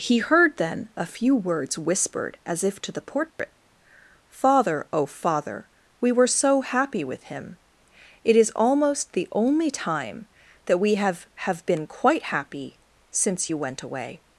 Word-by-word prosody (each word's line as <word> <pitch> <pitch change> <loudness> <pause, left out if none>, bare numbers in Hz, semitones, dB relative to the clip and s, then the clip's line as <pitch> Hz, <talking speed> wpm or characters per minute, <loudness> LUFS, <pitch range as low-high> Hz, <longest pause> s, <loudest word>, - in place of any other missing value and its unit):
He 245 -2 +3
heard 320 +5 +5
then 200 +7 -4
a - - -3
few 235 - +1
words 170 - -2
whispered 170 +4 -1
as 170 +1 -3
if 195 0 -2
to - - -7
the - - -9
portrait: 315 +3 -5 0.8
'Father, 260 - +2
oh, 150 -3 +1
father, 150 +2 -4 0.3
we 245 0 +2
were 250 +1 +6
so 275 +2 +4
happy 260 +1 -1
with - - -9
him! - - -13 0.6
It 225 - +5
is 225 -1 +6
almost 285 +6 +2
the 185 - -2
only 290 +9 +2
time 200 - -5 0.4
that 180 - +2
we 210 +2 +3
have 195 -4 -2 0.2
have 185 -2 -3
been 170 -5 0
quite 260 - +1
happy - - -6 0.3
since 185 -5 +1
you 160 - -3
went 135 -3 -7
away.' - - -10
215 Hz, 160 wpm, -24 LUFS, 170-265 Hz, 0.8 s, were